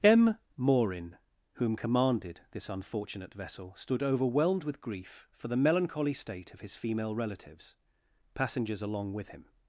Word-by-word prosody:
M. 225 +1 +9 0.2
Morin, 115 -11 +2 0.4
whom 115 -3 +1
commanded 115 -6 +2
this - - -8
unfortunate 100 0 -6
vessel, 95 -1 -9
stood 130 +1 -2
overwhelmed 140 +7 +3
with 145 -1 -5
grief 100 -7 -9
for - - -10
the 120 +1 0
melancholy 150 -1 +3
state 90 -8 -8
of - - -18
his - - -8
female 110 -1 -2
relatives, 110 -4 -6 0.6
passengers 115 -5 -1
along 100 -1 -3
with 105 -1 -7
him. - - -17
115 Hz, 145 wpm, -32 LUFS, 100-140 Hz, 0.6 s, M